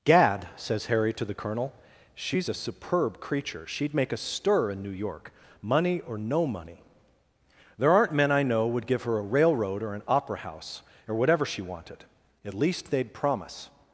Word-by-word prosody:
"Gad," 145 - +6
says 110 -2 -4
Harry 110 -1 +2
to 120 - -5
the 105 -2 -7
Colonel, 120 +6 -4 0.4
"she's 185 - -2
a - - -1
superb 180 0 -2
creature, 140 -1 -5
she'd 145 +1 -3
make 135 -4 +1
a 115 - -2
stir 200 - +1
in 100 -1 -7
New 100 - -7
York, 100 +2 -8 0.3
money 165 +11 +2
or 110 -3 -8
no 145 +11 0
money. 85 - -8 1.0
There 145 +8 +5
aren't 200 -3 +6
men 145 -1 +4
I 140 0 +4
know 115 -3 +2
would 120 -1 -2
give 125 0 0
her 115 -2 0
a - - -3
railroad 110 -4 +2
or 110 -2 -5
an 105 - -9
opera - - +1
house, - - -11 0.3
or 110 - -3
whatever 145 +5 +4
she 105 - -4
wanted 90 -3 -12 0.4
at 100 - -9
least 155 - -1
they'd 130 -3 -1
promise." 140 -3 -3
120 Hz, 185 wpm, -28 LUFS, 105-145 Hz, 1.0 s, Gad